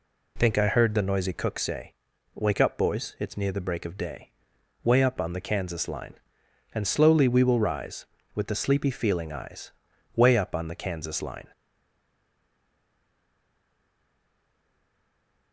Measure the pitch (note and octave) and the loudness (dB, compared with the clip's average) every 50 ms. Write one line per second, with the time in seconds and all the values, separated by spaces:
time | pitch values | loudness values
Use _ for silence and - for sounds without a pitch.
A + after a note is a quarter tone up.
0 | _ _ _ _ _ _ _ - A#2 A2+ - G#2+ G#2 G#2 - B2 A#2 A2 G#2+ G#2+ | _ _ _ _ _ _ _ 2 2 2 4 2 0 2 4 2 2 2 2 0
1 | G2 G2 G2 G2 F2+ F#2+ F2 - - G#2+ - - - - D#2+ C2 B1 - _ _ | 0 0 0 0 0 -2 -4 -2 -4 -4 -4 -4 -6 -6 -6 -6 -8 -14 _ _
2 | _ _ _ _ _ _ _ - G#2+ G#2+ G2+ - C3+ - - - G2 F2 F2 A#2+ | _ _ _ _ _ _ _ -2 0 0 2 2 0 0 2 0 0 0 0 -2
3 | - - - _ - - - G#2 G2+ G2 F#2 G2 F2+ F#2 F2 E2+ - E2+ F2+ G2 | -6 -8 -8 _ -8 -6 -4 -4 -4 -2 -2 -2 -4 -4 -4 -4 -6 -8 -6 -6
4 | F#2 E2 C2+ G#1 - _ _ _ _ _ _ _ _ _ _ _ _ A#2 B2 C3+ | -6 -6 -8 -12 -16 _ _ _ _ _ _ _ _ _ _ _ _ 2 4 4
5 | C3+ C3 - - E2+ E2+ F2 F2 - - G#2+ G2+ F#2+ F2 F2 E2 - - D2+ B1+ | 4 2 0 -2 -4 -2 -4 -6 -4 -2 -2 -2 -2 -4 -6 -6 -6 -6 -6 -8
6 | G#1+ - - _ _ _ _ _ _ _ _ _ _ _ _ A2 G#2 - - - | -8 -12 -16 _ _ _ _ _ _ _ _ _ _ _ _ -4 -4 -2 2 6
7 | D3+ D#3+ D#3+ D#3 C#3 B2+ A#2+ B2+ B2+ B2 B2 A#2+ G#2+ F2 D2+ C#2 G#1+ - - - | 6 6 8 6 4 6 6 4 4 4 4 2 2 0 -2 -4 -8 -10 -12 -14
8 | - _ _ _ _ _ _ G#2+ G#2 - G#2+ - - - C#3 C#3 - C#3 - - | -18 _ _ _ _ _ _ -6 -4 -2 -4 -4 0 0 0 0 0 -2 -2 0
9 | - G#2+ F#2 E2+ E2 D#2 D2 C2+ G#1 - - - - - _ _ _ _ _ _ | 0 0 0 0 -2 -6 -8 -10 -10 -12 -14 -16 -18 -18 _ _ _ _ _ _
10 | _ _ _ A#2 A#2+ B2+ B2 A2 F#2 - - E2 E2 D#2+ E2 - - G2 E2+ D#2+ | _ _ _ 4 6 6 6 4 2 0 -2 -4 -4 -4 -6 -6 -6 -6 -6 -6
11 | D2 D#2 D2+ - D2+ C2+ A1+ - - - _ _ _ _ _ _ _ _ _ _ | -8 -8 -6 -6 -6 -6 -8 -10 -14 -18 _ _ _ _ _ _ _ _ _ _
12 | _ _ _ _ _ _ _ _ _ _ _ _ _ _ _ _ _ _ _ _ | _ _ _ _ _ _ _ _ _ _ _ _ _ _ _ _ _ _ _ _
13 | _ _ _ _ _ _ _ _ _ _ _ _ _ _ _ _ _ _ _ _ | _ _ _ _ _ _ _ _ _ _ _ _ _ _ _ _ _ _ _ _
14 | _ _ _ _ _ _ _ _ _ _ _ _ _ _ _ _ _ _ _ _ | _ _ _ _ _ _ _ _ _ _ _ _ _ _ _ _ _ _ _ _
15 | _ _ _ _ _ _ _ _ _ _ | _ _ _ _ _ _ _ _ _ _